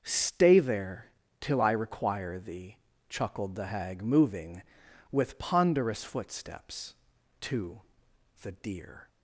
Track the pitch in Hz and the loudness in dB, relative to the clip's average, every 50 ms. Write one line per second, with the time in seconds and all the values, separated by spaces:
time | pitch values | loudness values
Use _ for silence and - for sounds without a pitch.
0 | _ - - - - - - _ 175 175 185 190 147 127 110 101 95 92 95 92 | _ -6 -4 -4 -4 -4 4 _ 8 10 10 8 8 4 -2 -2 -4 -8 -10 -14
1 | - - _ _ _ _ _ _ - - 143 127 113 107 113 107 113 - - - | -16 -20 _ _ _ _ _ _ -2 0 2 4 4 4 2 2 -2 -6 -6 -2
2 | - 117 117 101 95 87 87 92 92 - 85 90 92 95 - _ _ _ _ _ | -2 -2 -2 -2 -4 -6 -8 -8 -10 -10 -12 -12 -12 -14 -18 _ _ _ _ _
3 | _ _ - - 117 107 - - 104 95 92 107 98 95 110 101 90 92 92 90 | _ _ -6 -4 -4 -4 -4 -6 -6 -6 -4 -6 -6 -6 -6 -6 -6 -6 -8 -6
4 | 101 113 135 156 156 117 95 90 78 82 85 92 - _ - - - - - - | -2 2 6 6 4 4 2 -8 -10 -10 -14 -16 -18 _ -20 -20 -20 -20 -20 -20
5 | - _ - 139 131 - - - - - 185 175 180 180 156 139 123 113 104 - | -16 _ -2 -2 -2 -2 -4 -12 -6 0 2 4 4 4 2 2 0 -2 -4 -6
6 | - - - 131 101 - - - - - - - _ - - - - - - _ | -10 -8 -8 -8 -8 -6 -12 -12 -12 -12 -14 -14 _ -16 -14 -14 -14 -14 -18 _
7 | _ _ _ _ _ _ _ _ - - 135 117 92 85 87 107 - _ _ _ | _ _ _ _ _ _ _ _ -8 -4 -4 -4 -4 -6 -10 -14 -20 _ _ _
8 | _ _ _ _ _ _ _ _ - 104 95 _ - 107 95 87 73 - - - | _ _ _ _ _ _ _ _ -14 -14 -14 _ -8 -8 -8 -8 -10 -16 -20 -20
9 | - _ _ _ | -20 _ _ _